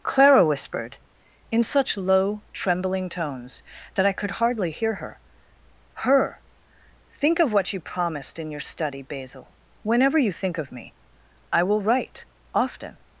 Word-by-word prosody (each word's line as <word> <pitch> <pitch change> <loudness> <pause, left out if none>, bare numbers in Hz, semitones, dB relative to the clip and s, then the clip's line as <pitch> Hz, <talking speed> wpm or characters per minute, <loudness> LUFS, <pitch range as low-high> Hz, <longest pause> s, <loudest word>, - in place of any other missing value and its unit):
Clara 270 -5 +7
whispered 150 -4 -1 0.5
(in 230 +1 +3
such 270 +3 +5
low, 190 +2 +1
trembling 185 +1 0
tones 145 -8 -6 0.3
that 190 - +1
I 200 - +3
could 200 +1 -5
hardly 230 -7 -1
hear 225 +7 -2
her - - -11 0.7
her): 270 +1 +1 0.7
"Think 320 +4 0
of 320 -10 +2
what 200 -3 +2
you 195 - -5
promised 165 -4 -3
in 155 -1 -6
your 150 -1 -6
study, 140 -4 -2
Basil, 135 -1 -9 0.3
whenever 255 +7 +3
you 250 -9 +3
think 180 0 -3
of 150 -4 -6
me: 125 -2 -14 0.6
I 170 - +5
will 205 +4 +1
write 235 +6 -1 0.3
often." - - -3
190 Hz, 145 wpm, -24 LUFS, 160-230 Hz, 0.7 s, Clara